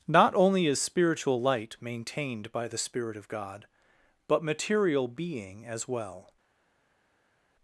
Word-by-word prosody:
Not 170 +4 +8
only 190 -3 +6
is 140 -2 +3
spiritual 160 -8 +2
light 125 -4 0
maintained 120 -1 -7
by 115 0 -4
the 115 0 -10
Spirit 115 -2 -3
of 100 - -15
God 105 -1 -9 0.6
but 150 +1 +3
material 155 - +1
being 120 - -9
as 115 +1 -7
well. 105 -8 -7
120 Hz, 125 wpm, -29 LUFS, 115-155 Hz, 0.6 s, Not